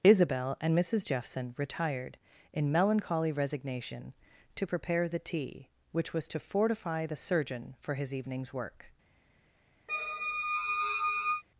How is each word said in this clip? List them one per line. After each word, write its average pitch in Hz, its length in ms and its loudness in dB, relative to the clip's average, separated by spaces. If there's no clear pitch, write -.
Isabel 139 560 6
and 160 140 2
Missus 175 300 2
Jeffson 127 540 -2
retired 139 600 -4
in 147 180 2
melancholy 175 600 2
resignation 135 840 -4
to - 100 -2
prepare 170 460 0
the 170 100 -2
tea, - 480 -4
which 165 220 -2
was 160 160 -2
to 151 100 -4
fortify 196 640 0
the 156 120 -4
surgeon 131 640 -2
for 143 160 -4
his 139 180 -4
evening's 131 400 -6
work. - 380 -8